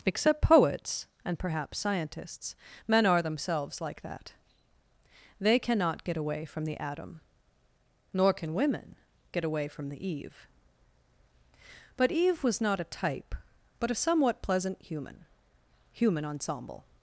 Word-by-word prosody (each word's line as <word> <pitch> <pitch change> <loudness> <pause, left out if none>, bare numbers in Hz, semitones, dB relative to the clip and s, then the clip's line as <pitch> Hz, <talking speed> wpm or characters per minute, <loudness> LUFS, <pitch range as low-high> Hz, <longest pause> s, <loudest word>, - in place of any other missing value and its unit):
Except 305 +10 +3
poets 320 - +5 0.2
and 175 -3 -3
perhaps 160 -5 -3
scientists 190 -7 -4 0.3
men 225 -1 +6
are 175 -2 +6
themselves 155 -2 -3
like - - -6
that. - - -11 1.1
They 220 +5 +6
cannot 205 -10 0
get 170 -2 -2
away 150 0 -3
from 155 0 -6
the 155 -1 -4
Adam. 145 +3 -8 0.9
Nor 190 +1 +5
can 160 -2 -6
women 280 +8 0 0.4
get 175 -2 -2
away 155 -2 -1
from 145 -1 -9
the 145 +7 -8
Eve. 155 -6 -8 1.5
But 255 -1 +4
Eve 345 -1 +2
was 235 -4 +2
not 200 -4 +1
a - - -4
type - - -5 0.4
but 235 0 -1
a - - +1
somewhat 290 -4 +3
pleasant 190 0 -1
human 150 -6 -10 0.7
human 180 -11 +1
ensemble. 150 -1 -7
180 Hz, 135 wpm, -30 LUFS, 155-225 Hz, 1.5 s, men